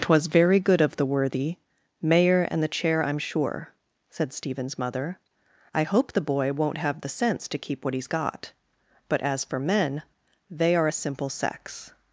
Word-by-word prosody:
''Twas 160 -1 +4
very 175 +4 +6
good 185 -3 +4
of 150 - +3
the 145 - +1
worthy 135 +4 -1 0.4
Mayor 175 +2 +5
and 160 - -1
the - - +2
chair 160 +1 +1
I'm 145 0 -1
sure,' - - -3 0.4
said 130 - -4
Stephen's 130 0 -6
mother. 130 +8 -4 0.5
'I 155 - +2
hope 220 - +2
the - - +1
boy 140 -2 0
won't 150 +1 -1
have 145 +2 -2
the 140 - -7
sense 230 - -1
to 145 - -4
keep 145 0 -8
what 135 - -1
he's 130 0 -4
got; 160 0 -4 0.6
but - - 0
as 135 0 -1
for 130 - -4
men, 150 -2 0 0.5
they 170 0 +2
are 165 -2 +3
a 155 - +2
simple 140 -3 -4
sex. - - -6
150 Hz, 185 wpm, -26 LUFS, 140-170 Hz, 0.6 s, very